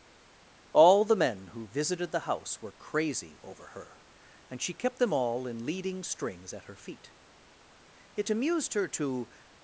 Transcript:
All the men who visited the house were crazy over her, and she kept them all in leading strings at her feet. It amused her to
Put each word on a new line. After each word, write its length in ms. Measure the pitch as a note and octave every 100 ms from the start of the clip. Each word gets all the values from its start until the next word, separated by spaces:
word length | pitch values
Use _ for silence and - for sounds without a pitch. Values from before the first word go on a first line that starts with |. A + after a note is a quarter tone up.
| - - - - - - -
All 300 | D3+ E3+ G3+
the 140 | G#3 G#3
men 300 | C#3+ G2 F#2
who 200 | A2+ A2
visited 440 | B2 D3+ F3 E3+
the 160 | D#3+ D#3+
house 340 | F#2+ - -
were 100 | G#2+
crazy 680 | - - D3+ D#3+ B2+ E2 D2
over 240 | F#2+ F#2+ F2
her, 380 | G2+ - - - - - - -
and 120 | B2+
she 120 | -
kept 260 | E3+ B3 -
them 120 | A#3+
all 340 | D3 B2 A#2+ B2+
in 200 | A#2 A#2+
leading 360 | F#3 F#3 F#3
strings 520 | F3+ - C3 F2 F#2
at 100 | G2+
her 120 | - G2
feet. 360 | - C#3+ - - - - - - - - - - - -
It 140 | G3+
amused 440 | A3 C#4+ E4+ - G#3
her 120 | F3+
to 420 | - C#3+ B2+ A#2 - - -